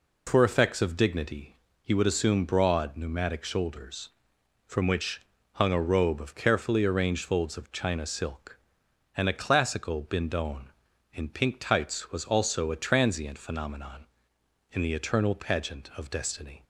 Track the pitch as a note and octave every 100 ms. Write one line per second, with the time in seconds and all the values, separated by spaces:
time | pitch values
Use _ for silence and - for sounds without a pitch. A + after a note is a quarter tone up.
0 | _ _ - C3 B2 - - - G2 E2
1 | A2 E2+ D2 D2 D2 _ _ _ - G2
2 | G2+ - A2 G2+ F2 F#2 F#2+ E2+ D2 C#2+
3 | E2 E2+ F2 D#2+ - G2 E2+ D2 - -
4 | - _ _ _ _ _ _ - F#2 F2+
5 | - - _ _ _ - G2 F2+ E2 F#2+
6 | F2 D2 D2 - A#2 A2 - A2+ G2+ F#2+
7 | F#2 F2 - F#2 E2 - D2 - F#2 E2+
8 | D2 - D#2+ C#2+ - - _ _ _ _
9 | _ - F#2+ - - C#3+ C3 - - D#2
10 | D2 F2+ E2 E2+ D#2 C#2 C2 _ _ _
11 | _ - D2+ - C3 - - G2 - -
12 | - E2+ - A2 G2+ - D#2+ D#2+ - C3
13 | B2 D#2+ D2 C#2 - D#2+ D2+ C#2+ C#2 C2+
14 | - _ _ _ _ _ _ G2 E2 D#2
15 | - A2+ G#2 G2 - F2 D2+ C#2 - -
16 | D2+ D#2+ - - D2 C#2